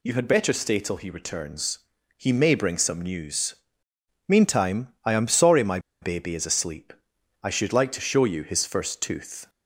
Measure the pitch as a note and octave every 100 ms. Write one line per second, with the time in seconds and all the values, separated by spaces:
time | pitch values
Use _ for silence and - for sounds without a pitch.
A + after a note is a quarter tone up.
0 | A#2+ B2 A#2+ G3 D#3 C3 - G#2 - F#2+
1 | F#2+ E2+ - F2 D2 D2+ - - _ _
2 | _ _ C3 B2 D#3+ B2+ F#2+ F2 - E2+
3 | F2+ F2+ D2+ - - - _ _ _ _
4 | _ _ - G#3 G#3+ A#2 F#2 G2+ B2+ _
5 | A2+ A2 A#2 - E3+ D#3+ G#2 F2+ - _
6 | - F2 F2 E2 D#2+ - F2+ D#2 _ -
7 | _ _ _ _ G2+ - G2+ A#2+ C3 -
8 | - C#3 B2 E2 D2+ F2 - F#2 - -
9 | - D#2 - - - _